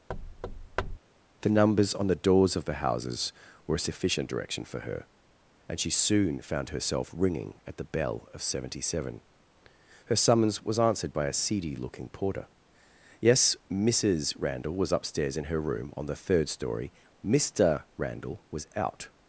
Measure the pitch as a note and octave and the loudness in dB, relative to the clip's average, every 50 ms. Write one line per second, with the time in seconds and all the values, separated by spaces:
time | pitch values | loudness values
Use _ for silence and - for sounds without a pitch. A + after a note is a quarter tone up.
0 | _ _ - - - - - - - - - - - - - - - - - - | _ _ -10 -10 -10 -12 -14 -12 -12 -10 -10 -12 -14 -8 -6 -6 -6 -6 -10 -12
1 | _ _ _ _ _ _ _ _ - G#2+ G#2+ G#2+ G#2+ G#2+ G#2+ G2 G2+ G2 - - | _ _ _ _ _ _ _ _ 0 4 6 6 6 6 6 4 4 2 2 -2
2 | G2+ F#2+ F2 D#2 - G2 F#2 F#2+ F#2+ F#2 - F2+ D#2 F2 D2 C#2+ D2 B1+ A#1 A#1+ | 2 2 2 4 6 6 8 8 8 6 4 -2 -4 -4 -4 -2 0 0 0 0
3 | A#1+ B1 A#1+ A#1+ - - _ - - - - - _ - D#2 D#2+ - - - - | -2 -6 -6 -4 -6 -8 _ -12 -20 -20 -20 -18 _ -2 -2 -2 0 -4 -4 -2
4 | - F2+ - D2+ C#2 B1+ C2 A1+ - - - - A1 - - B1 A1+ A#1 G1+ G1+ | -2 -2 0 -2 -2 -4 -4 -6 -4 -6 -8 -8 -8 -8 -8 -8 -8 -6 -8 -8
5 | - _ _ _ _ _ _ _ _ _ _ _ _ - D#2+ - - E2 - - | -10 _ _ _ _ _ _ _ _ _ _ _ _ -8 -6 -4 -2 -2 0 0
6 | - - G#2 G#2 G2+ E2+ C#2+ B1 - - D#2+ C#2+ C2+ - - B1+ - - D#2+ C2+ | 2 4 4 4 4 2 0 -4 -6 -4 -4 -4 -4 -4 -6 -4 -4 -2 -2 -2
7 | B1+ - - E2 F#2+ F#2 E2 C2+ G1+ G1+ - - _ - - - C#2 - - D#2+ | -2 -4 0 0 2 2 2 -2 -6 -10 -12 -14 _ -16 -12 -12 -10 -6 -2 -2
8 | D2+ B1 A1 A1+ - - - - - - - C#2 B1+ B1 - C#2 C2+ - - E2 | -2 -2 -4 -6 -10 -14 -14 -10 -8 -6 -4 -4 -6 -6 -10 -8 -6 -4 -4 -4
9 | C2+ B1+ A#1 A1 _ _ _ _ _ _ _ _ _ - _ _ _ _ - - | -4 -6 -8 -10 _ _ _ _ _ _ _ _ _ -20 _ _ _ _ -20 -20
10 | - - A#2 G#2 - - A#2+ A#2 A2 A2 G2+ - - - A2 A2+ A#2 A2+ G2+ - | -2 0 0 2 4 4 6 6 4 2 0 -2 -4 -2 0 2 2 2 2 0
11 | - D2 - D2+ D2 C#2+ - - - - A2 G2+ E2+ D#2 C2+ A#1+ B1 B1 - - | -4 -4 -2 -2 -2 -2 -2 -2 -2 -2 -2 -2 -2 -4 -6 -6 -8 -8 -8 -12
12 | B1+ A#1+ - - G2+ G2 - A#1 - - _ _ _ _ _ _ _ _ _ _ | -12 -12 -8 -4 -4 -4 -4 -6 -10 -12 _ _ _ _ _ _ _ _ _ _
13 | _ - - _ - A2+ B2+ C3 - - - - _ _ F#2+ G2 G#2 A#2 A#2 - | _ -20 -12 _ 6 6 6 6 4 2 0 -2 _ _ -2 2 2 2 2 2
14 | - G#2 F2+ D#2+ C#2+ - - - E2 D2 C2 B1+ B1 D2 E2+ F#2+ F#2+ D#2+ F2 - | 2 2 2 2 0 -4 -4 -4 -4 -4 -4 -4 -6 -6 -2 -2 0 0 0 -2
15 | - - - - D2+ C#2 C#2 D#2 D2 D2+ E2 D#2+ D2+ D2+ B1 G#1+ B1 - - - | -2 -4 -2 -2 -2 0 -2 -4 -4 -2 -2 -2 -2 -2 -4 -4 -6 -8 -8 -8
16 | D2+ D2 C#2+ - - - F#2+ E2 D#2 - - - C2+ B1 A1+ A1 B1 - _ - | -6 -6 -8 -8 0 2 2 2 2 0 -4 -6 -6 -4 -4 -4 -6 -8 _ -18
17 | _ _ _ _ - F#2 A#2+ D3 - - - - G2+ E2 D2+ C2+ - _ _ - | _ _ _ _ -2 0 2 2 2 0 2 4 4 4 4 0 -4 _ _ -6
18 | D2 B1+ A#1+ A#1 - B1 E2 - _ _ - D2+ - _ - G#2 - - - _ | -6 -6 -6 -8 -8 -8 -10 -10 _ _ -10 -10 -10 _ -6 -4 -4 -4 -4 _
19 | - - _ _ _ | -18 -18 _ _ _